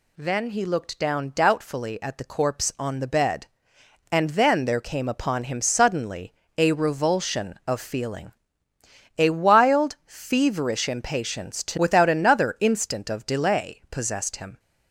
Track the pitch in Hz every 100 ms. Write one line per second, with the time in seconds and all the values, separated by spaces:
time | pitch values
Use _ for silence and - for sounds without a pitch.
0 | _ - 151 196 233 214 185 175 - -
1 | 151 143 139 135 165 220 - 135 117 110
2 | 131 - 123 - 147 147 - - 139 135
3 | 131 151 135 76 - _ _ _ _ _
4 | _ 165 156 160 269 190 127 120 - 143
5 | 123 117 - 127 120 123 - - 233 175
6 | 110 90 95 _ _ - 160 151 156 143
7 | 156 185 - 127 98 - - 127 - 131
8 | 117 98 - _ _ _ _ _ _ _
9 | _ - 160 165 190 214 254 285 302 -
10 | _ - - 254 277 185 131 110 - 120
11 | - 143 117 - 92 - - 170 170 185
12 | 170 160 202 254 127 - 220 220 - 107
13 | 101 107 - 135 165 185 92 - _ -
14 | 113 101 - - 95 120 _ _ _